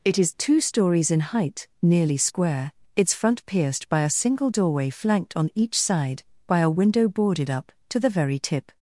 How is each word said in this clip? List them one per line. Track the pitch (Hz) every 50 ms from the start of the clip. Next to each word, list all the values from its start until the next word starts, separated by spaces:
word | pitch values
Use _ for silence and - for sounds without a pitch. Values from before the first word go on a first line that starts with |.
| _
It | 196 180
is | 196 180 170 -
two | - - - 302 320
stories | - - - 233 196 180 175 170 160 -
in | 170 156
height, | 156 151 - 233 185 139 - - - _ _ _ -
nearly | 170 175 175 165 151 139
square, | 135 - - - - 180 165 147 135 131 147 _ _ - _ _
its | - 190 - -
front | - - 220 240 - _
pierced | - 196 185 151 139 139 - -
by | _ 165 156
a | 151 151
single | - - - 240 269 262 277
doorway | 262 208 214 190 165 147 143 135 135
flanked | 131 - - 214 214 196 170 _ -
on | 165 156 151 _
each | 214 226 233 -
side | - - - 196 160 139 131 135 - _ _ - - _
by | - 180 170
a | 165 160
window | 160 175 196 214 208 233 226 214
boarded | 185 220 208 202 180 151 143 135
up | 135 131 - - _ _ _ _
to | - 247
the | 226 262
very | 196 180 147 139 139 135
tip. | - - 156 139 - - _ _ _ _